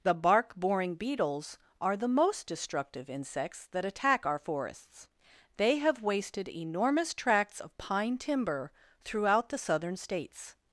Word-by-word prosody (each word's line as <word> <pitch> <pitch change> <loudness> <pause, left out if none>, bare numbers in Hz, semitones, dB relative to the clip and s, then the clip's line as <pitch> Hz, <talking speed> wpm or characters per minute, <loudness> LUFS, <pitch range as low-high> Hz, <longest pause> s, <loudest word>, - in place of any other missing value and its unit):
The 180 -2 +5
bark 180 +7 +4
boring 185 -1 0
beetles 160 - -3 0.2
are 190 +1 +1
the 240 +4 -2
most 315 +11 +3
destructive 140 -5 -5
insects 140 +5 -6
that 185 0 -2
attack 260 +6 +3
our 145 0 0
forests. 145 -2 -7 0.5
They 235 +8 +5
have 295 -4 +2
wasted 205 -1 -2
enormous 240 - 0
tracts 205 -4 +2
of 155 - -14
pine 210 +5 -1
timber 220 - -2 0.3
throughout 215 +2 +3
the 280 - -4
southern 170 - -1
states. 180 -4 -7
195 Hz, 140 wpm, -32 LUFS, 165-240 Hz, 0.5 s, The